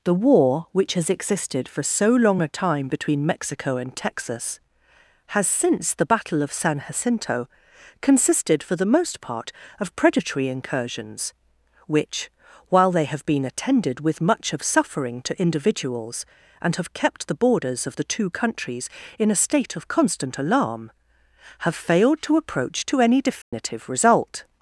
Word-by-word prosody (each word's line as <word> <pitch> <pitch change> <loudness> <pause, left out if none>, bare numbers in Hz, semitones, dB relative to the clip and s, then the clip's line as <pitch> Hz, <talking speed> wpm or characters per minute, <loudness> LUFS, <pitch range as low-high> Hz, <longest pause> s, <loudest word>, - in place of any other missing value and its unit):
The 175 - +3
war 170 - +5
which 195 0 +1
has 175 0 +1
existed 170 -9 -2
for 150 - -6
so 205 +9 +3
long 220 -7 +5
a 160 - +1
time 150 -7 -2
between 150 0 -2
Mexico 145 -6 -3
and 125 +1 -7
Texas - - -5 0.7
has 205 -2 +1
since 345 - +2
the - - -1
battle 195 -9 +1
of 145 - -5
San 150 -5 -1
Jacinto 210 - -2 0.5
consisted 270 - +4
for 185 - -2
the 190 +1 -1
most 320 +8 +2
part - - -9 0.3
of - - -6
predatory 260 - +2
incursions, 125 -4 -5 0.5
which, 150 -1 -1 0.4
while 185 0 +6
they 165 -3 +2
have 150 0 -7
been 145 -4 +1
attended 165 - -1
with 160 +2 -2
much 225 +7 +1
of - - -6
suffering 140 - 0
to - - -5
individuals 140 - -1 0.4
and 170 0 0
have 180 -2 -7
kept 300 +1 -2
the - - -4
borders 145 - +1
of - - -9
the 150 - -3
two 195 +4 -2
countries 130 - -4 0.3
in 215 -1 +3
a 195 - +5
state 280 -11 +1
of 170 - -11
constant 170 - 0
alarm, 115 -5 -1 0.7
have 170 - -1
failed 230 - +3
to 305 - +2
approach 320 -1 -2
to 285 - +1
any 240 +3 +6
definitive 115 - -6
result. 180 - +3
170 Hz, 155 wpm, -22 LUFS, 135-230 Hz, 0.7 s, while